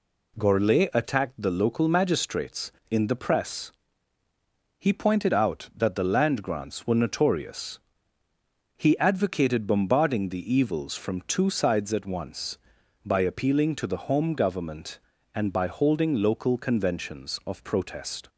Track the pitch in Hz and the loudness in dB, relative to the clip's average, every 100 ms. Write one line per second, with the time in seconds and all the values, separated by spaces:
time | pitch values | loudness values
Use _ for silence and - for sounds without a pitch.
0 | _ _ _ - 104 98 104 131 190 - | _ _ _ 0 2 4 4 4 4 0
1 | - 135 131 - 104 87 110 - 160 175 | 0 0 -2 -2 -2 2 0 2 2 2
2 | 185 160 - 82 67 - - _ _ 113 | 2 -2 -2 -4 -6 -10 -14 _ _ 0
3 | 107 123 - 139 - - - _ _ _ | 0 -2 0 0 0 -10 -14 _ _ _
4 | _ _ _ _ _ _ _ _ 190 196 | _ _ _ _ _ _ _ _ -2 2
5 | 214 214 196 104 107 76 - - 113 95 | 2 2 2 2 2 -2 -14 0 0 2
6 | 92 110 151 123 92 78 69 - - 117 | 2 2 2 0 -4 -6 -8 -10 0 2
7 | 117 - 147 85 - - - - _ _ | 0 2 2 2 -4 -12 -14 -14 _ _
8 | _ _ _ _ _ _ _ _ 156 - | _ _ _ _ _ _ _ _ 2 4
9 | 170 190 202 - 131 120 104 101 95 131 | 2 2 -2 2 2 2 2 0 4 2
10 | 160 120 95 90 90 131 117 82 69 - | 2 0 -2 -4 0 0 2 -2 -6 -8
11 | - 92 - - 190 - 135 110 101 107 | -6 -6 -4 0 0 2 2 2 0 -4
12 | 98 90 71 - - - _ _ _ _ | -2 -6 -6 -10 -12 -12 _ _ _ _
13 | 104 95 90 - 131 143 156 147 104 80 | -2 0 2 0 0 2 2 -2 -4 -4
14 | - 143 165 139 101 92 82 78 - - | 0 0 0 0 0 0 -6 -8 -12 -18
15 | _ _ _ 107 104 92 90 - 147 151 | _ _ _ -4 -2 0 -2 0 0 2
16 | 160 127 104 110 127 123 - 117 95 87 | 0 2 2 2 0 0 0 0 0 -2
17 | - 71 69 - - 95 - 101 - 71 | -8 -12 -10 -10 -8 -10 -2 -2 -2 -10
18 | - - - | -10 -12 -14